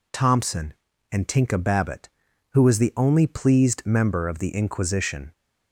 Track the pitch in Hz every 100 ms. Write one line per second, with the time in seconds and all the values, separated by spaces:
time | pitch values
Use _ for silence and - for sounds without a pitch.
0 | _ - 131 127 - 87 76 - _ _
1 | _ 101 92 135 127 98 92 101 90 65
2 | - _ _ _ _ 135 127 107 120 -
3 | 135 156 160 - 135 131 131 - 104 113
4 | 110 87 85 82 92 101 104 - 90 98
5 | - 71 71 _ _ _ _